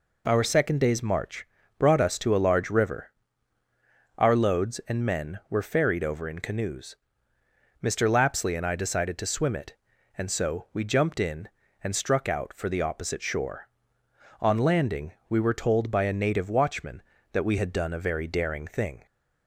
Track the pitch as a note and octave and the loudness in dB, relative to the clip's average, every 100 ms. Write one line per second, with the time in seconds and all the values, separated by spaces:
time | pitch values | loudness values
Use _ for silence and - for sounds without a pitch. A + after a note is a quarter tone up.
0 | _ _ - A#2 A2+ D#3 D3 D3 B2+ A2+ | _ _ 0 2 4 2 2 2 2 2
1 | A2+ F2 - - - _ _ _ C#3 D#3 | 0 0 -2 -14 -16 _ _ _ 4 6
2 | F2 - A#2+ G2+ F#2+ F2+ F2+ G#2+ G2+ C2+ | 2 0 2 4 6 4 4 2 2 -2
3 | - _ _ _ _ _ _ _ _ _ | -12 _ _ _ _ _ _ _ _ _
4 | _ - A2+ A#2 A2 F2+ G#2 - - A#2+ | _ 2 4 6 4 2 0 -6 -6 -2
5 | A#2+ E2 D2+ F#2 _ G#2+ - D#3+ C#3 F2 | -2 -2 -4 -12 _ -4 0 0 2 0
6 | D#2 D2+ D#2+ E2 - G#2+ G#2 C2 - - | -2 -4 -8 -8 -6 -4 -4 -6 -14 -20
7 | _ _ _ _ _ _ _ _ A#2 - | _ _ _ _ _ _ _ _ -4 0
8 | A2 A#2 C3+ - F#2+ E2+ F2 F2 F#2+ F#2 | 2 4 2 0 -2 -2 -2 -2 -2 -2
9 | F2+ F2 G2+ - D3+ F2+ - - _ _ | -2 -4 -6 -2 -2 -2 -8 -20 _ _
10 | _ - F#2 - E2+ E2 - - A2 C3 | _ -10 -6 -2 -2 -2 -6 -6 0 2
11 | D#3+ - F2+ D#2 G2 _ _ _ G2 G2 | 2 0 -4 -4 -12 _ _ _ -6 -6
12 | - C3+ - D2+ C2 - F#2+ F2+ D#2+ - | 0 -2 0 -4 -6 -6 -4 -2 -2 -4
13 | F2 - - E2 C2 G1+ - _ _ _ | -8 -6 -4 -4 -4 -8 -18 _ _ _
14 | _ _ - - A2 G#2+ C#3 F3 B2+ D2 | _ _ -20 -2 0 2 2 2 0 -2
15 | D2+ - _ A2+ A2+ A2+ A#2+ A2 A2+ G#2 | -6 -14 _ 0 2 0 2 2 2 0
16 | G2 G2 G#2 G2+ F#2+ A2+ D3 - D2+ B1+ | 0 0 0 0 0 0 0 -2 -10 -14
17 | _ _ _ - G2 G2+ F#2 F2 E2 E2+ | _ _ _ -2 0 0 0 -2 -4 -4
18 | F2+ D#2+ D#2+ F2 E2 D2+ D2+ - F#2+ B1+ | -2 -2 -2 -2 -2 -4 -8 -4 -4 -6
19 | _ _ _ _ | _ _ _ _